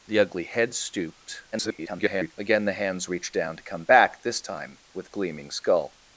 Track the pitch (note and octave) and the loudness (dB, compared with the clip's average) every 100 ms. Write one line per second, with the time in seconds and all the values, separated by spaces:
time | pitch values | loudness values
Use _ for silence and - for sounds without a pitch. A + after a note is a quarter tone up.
0 | - G#2+ G2 F#2 E2 A#2+ A#2+ - - G#2 | 2 4 4 2 -4 0 0 0 -6 -4
1 | D#2+ - - - - A2 - - E2 F2+ | -6 -8 -16 -16 -10 -6 -6 -6 -10 -2
2 | G2+ G2 E2+ - G#2 G#2+ G#2 F#2+ G2 F#2 | -2 -2 -6 -6 2 2 2 0 -2 -2
3 | F2+ F2 - G2 D#2+ E2 - F#2+ E2 B2+ | -4 -6 -2 -2 -2 -6 -10 -8 6 8
4 | G2 - A#2+ - - F2 D2 - _ F#2 | 8 2 -6 -6 -8 -10 -12 -16 _ -14
5 | - G#2 F#2 D2+ C#2+ - - F2+ C#2+ _ | -10 -4 -4 -4 -10 -4 2 2 2 _
6 | _ | _